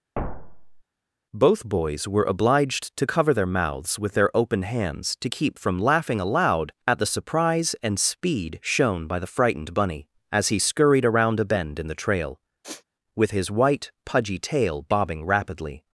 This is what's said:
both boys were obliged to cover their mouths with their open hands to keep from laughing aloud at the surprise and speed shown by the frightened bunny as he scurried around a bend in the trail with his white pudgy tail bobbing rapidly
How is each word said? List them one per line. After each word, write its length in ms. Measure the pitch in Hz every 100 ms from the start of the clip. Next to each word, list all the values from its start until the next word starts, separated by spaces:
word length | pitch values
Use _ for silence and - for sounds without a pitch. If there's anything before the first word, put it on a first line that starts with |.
| _ - - - - - - - _ _ _ _ _
both 300 | 104 139 214
boys 440 | 110 95 80 76 -
were 160 | 101
obliged 720 | - 92 110 139 139 - - -
to 80 |
cover 320 | 135 170 156
their 160 | 117 90
mouths 480 | 92 80 69 - -
with 140 | 101
their 180 | - 101
open 300 | 113 117 104
hands 540 | 95 123 92 69 - -
to 80 | 127
keep 300 | - 143 -
from 220 | 107 90
laughing 420 | 113 160 151 113
aloud 500 | 90 143 170 85 76 _ -
at 120 | 113
the 80 | 104
surprise 680 | - - 156 165 165 165 -
and 160 | 113 101
speed 600 | - - 180 131 80 85
shown 460 | - - 127 90 80
by 120 | 90
the 140 | 90
frightened 400 | - 123 73 78
bunny 340 | 90 98 76 - _ _
as 180 | 107 -
he 100 | 101
scurried 480 | - - 147 139
around 340 | 120 113 113 110
a 60 |
bend 340 | 101 104 78 76
in 80 | 78
the 160 | 78
trail 380 | - 95 73 65 _ _ - - _ _ _
with 160 | - 110
his 200 | 101 90
white 420 | 104 135 143 - _
pudgy 340 | - 135 104 90
tail 440 | - 151 101 73
bobbing 420 | 73 104 90 80
rapidly 600 | 80 101 95 82 78 69 _